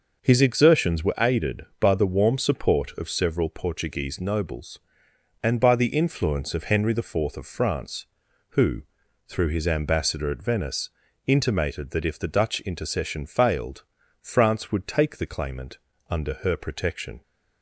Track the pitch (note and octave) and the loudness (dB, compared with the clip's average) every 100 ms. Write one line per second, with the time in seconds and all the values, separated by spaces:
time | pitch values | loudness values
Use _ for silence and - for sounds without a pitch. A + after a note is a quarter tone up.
0 | _ _ - B2 C3+ - D#3 D#3 F2 E2 | _ _ 4 4 4 6 6 8 2 0
1 | F2 - A#2+ B2 D2 A#1 - _ G2+ F#2+ | 0 0 0 2 -2 -6 -14 _ 2 4
2 | G2 F#2 G#2+ C3 - C3 - D#2 - - | 2 4 2 2 0 2 2 2 0 -8
3 | E2 - F2 E2 D#2+ - F2+ E2 D#2+ D2+ | -8 -2 -2 0 -2 -2 -6 -4 -6 -4
4 | C#2 - F#2 G#2 F#2 A#1+ - - _ _ | -6 -4 -4 -2 -4 -8 -12 -20 _ _
5 | _ _ _ _ A2+ A#2+ B2 A#2+ A#2+ D3+ | _ _ _ _ -2 4 4 4 2 0
6 | E3 - E2 C#2+ D2 D#2+ - G#2+ G#2+ G#2+ | -2 0 0 0 -4 -6 0 0 2 -2
7 | - E2+ D2 - - - A#2+ D2 G#1 - | -2 -4 -4 -6 -14 -2 -2 -2 -6 -14
8 | - _ _ _ _ - F#2+ A1+ - _ | -14 _ _ _ _ 2 2 0 -12 _
9 | _ _ _ - E2+ D#2+ E2 D#2 D2+ D#2+ | _ _ _ -2 0 0 0 -2 0 0
10 | - D2 D2 C#2+ - A#2 D2 - - _ | 0 -4 -4 -4 -2 -2 -2 -6 -10 _
11 | _ _ - C#3 C3 F#2+ D2+ C#2+ C#2+ E2 | _ _ 0 2 2 0 -2 -4 -4 -2
12 | D#2 - E2+ G2+ A2 - - E2+ D#2 - | -4 -4 -2 0 0 -4 -6 -8 -6 -4
13 | - D2+ D2 - B2 D#2 A#1+ - _ _ | -4 -6 -6 2 2 2 -4 -12 _ _
14 | _ _ - - A2 A2 - G2+ - - | _ _ -2 4 4 2 -2 -4 -2 0
15 | D3+ - D#2+ - C#2 C2 B1+ - _ _ | 0 -2 -8 -6 -6 -6 -10 -14 _ _
16 | _ E2 C#2+ C#2+ F#2+ E2+ - - F2 - | _ -4 -4 -4 -2 -2 -6 -4 -6 -6
17 | - A1 _ _ _ _ | -12 -14 _ _ _ _